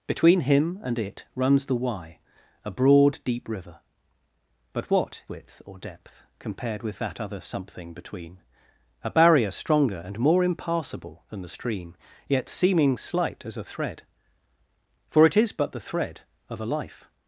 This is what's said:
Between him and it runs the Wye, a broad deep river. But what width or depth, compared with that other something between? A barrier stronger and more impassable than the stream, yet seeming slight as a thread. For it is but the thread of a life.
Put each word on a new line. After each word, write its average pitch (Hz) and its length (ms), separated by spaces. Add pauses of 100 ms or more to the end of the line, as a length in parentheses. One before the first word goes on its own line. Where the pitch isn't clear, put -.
Between 170 340
him 147 400
and 120 160
it 101 280 (100)
runs 135 320
the 135 80
Wye, 104 420 (480)
a 104 60
broad 143 520
deep 120 240
river. 90 320 (960)
But - 160
what - 380
width - 380
or 95 120
depth, - 460 (160)
compared 107 420
with 107 180
that 104 200
other 101 200
something 90 540
between? 85 440 (680)
A 113 60
barrier 151 420
stronger 131 500
and 98 160
more 165 260
impassable 165 880
than 98 120
the 90 60
stream, 90 480 (320)
yet 131 220
seeming 156 480
slight - 500
as 117 120
a 104 60
thread. 117 400 (1040)
For 156 160
it 156 120
is 226 140
but 143 200
the 120 80
thread 110 420 (280)
of 104 100
a 110 60
life. 135 420 (200)